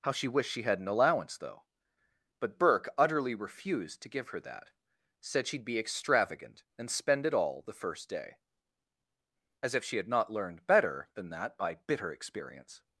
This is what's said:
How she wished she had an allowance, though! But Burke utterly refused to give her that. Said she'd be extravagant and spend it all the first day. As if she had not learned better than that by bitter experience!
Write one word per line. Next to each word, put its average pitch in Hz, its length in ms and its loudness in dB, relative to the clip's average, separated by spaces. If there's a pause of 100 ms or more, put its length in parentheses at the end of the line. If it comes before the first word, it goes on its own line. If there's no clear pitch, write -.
How 139 100 0
she 135 160 -2
wished 123 240 0
she 117 120 -6
had 104 160 2
an 92 80 -6
allowance, 113 500 4
though! - 260 -12 (760)
But 107 180 -2
Burke 143 400 6
utterly 143 380 4
refused 104 640 -6
to - 80 -14
give 131 200 -6
her 90 120 -6
that. - 300 -14 (480)
Said - 260 0
she'd 123 200 -8
be 117 120 -2
extravagant 110 880 0 (140)
and 120 120 -10
spend 139 360 0
it 156 80 2
all 73 280 2
the 101 120 -12
first - 360 -8
day. 73 280 -8 (1200)
As 127 140 -4
if 120 80 0
she - 140 -6
had 95 100 -4
not 117 240 2
learned 92 340 -6
better 80 480 2
than 92 160 -10
that 82 280 -8
by 85 180 -2
bitter 101 360 -4
experience! 65 720 -12 (180)